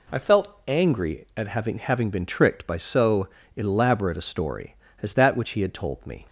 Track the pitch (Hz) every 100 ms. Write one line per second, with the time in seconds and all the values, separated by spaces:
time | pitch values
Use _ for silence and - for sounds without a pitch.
0 | _ 139 - 208 - - - 151 180 113
1 | 82 73 - - 101 113 110 - - 127
2 | 110 98 90 - 131 - - 85 - 135
3 | 113 104 95 - _ - 101 101 123 113
4 | 95 82 - - 76 53 - _ _ _
5 | 101 - 135 - 113 107 92 - 85 67
6 | - - -